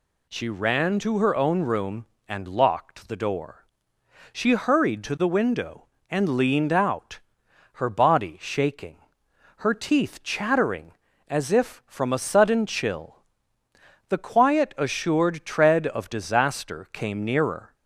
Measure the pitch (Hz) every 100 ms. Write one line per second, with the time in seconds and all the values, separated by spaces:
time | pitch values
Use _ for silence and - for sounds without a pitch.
0 | _ _ _ - 117 98 110 127 165 202
1 | 214 214 214 135 139 180 143 110 98 107
2 | 120 _ - 101 90 98 131 82 _ -
3 | - 104 107 92 80 - _ _ _ _
4 | _ _ - - 240 233 - 302 233 107
5 | 104 147 180 185 240 220 85 - _ _
6 | _ 185 196 127 131 143 151 170 202 90
7 | _ - _ _ _ _ _ - 123 101
8 | 139 160 92 78 - - 143 - 87 76
9 | _ _ _ _ _ _ 214 220 - 294
10 | - - - - 208 269 160 87 80 _
11 | _ _ _ 147 135 214 240 - _ -
12 | 127 127 - 202 208 226 214 - 117 85
13 | 82 _ _ _ _ _ _ _ - _
14 | _ 185 - 226 262 302 285 - 139 -
15 | 175 156 170 165 - - 156 165 156 -
16 | 101 113 90 113 139 - - 78 95 -
17 | 110 101 107 139 139 80 - _